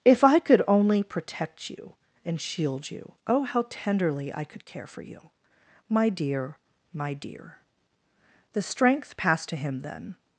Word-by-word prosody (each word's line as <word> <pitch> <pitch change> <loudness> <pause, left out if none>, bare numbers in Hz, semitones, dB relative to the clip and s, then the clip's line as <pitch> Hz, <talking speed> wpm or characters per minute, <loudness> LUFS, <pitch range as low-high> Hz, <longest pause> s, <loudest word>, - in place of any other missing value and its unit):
"If 255 0 +7
I 275 +4 +9
could 260 -8 +6
only 205 0 +4
protect 160 -4 -8
you, - - -16 0.3
and 165 -2 -4
shield 145 -4 -4
you - - -14
oh, 260 +5 +3
how 240 -2 -1
tenderly 165 -12 -2
I 150 0 -6
could - - -19
care - - -13
for - - -15
you, - - -18 0.6
my 225 0 +3
dear, 140 -7 -3 0.4
my 145 -2 -5
dear!" 140 0 -13 1.0
The 210 - -1
strength 265 +8 +1
passed 160 0 +1
to 165 - -5
him, 135 -2 -6
then. 175 +6 -12
170 Hz, 155 wpm, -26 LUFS, 150-225 Hz, 1.0 s, I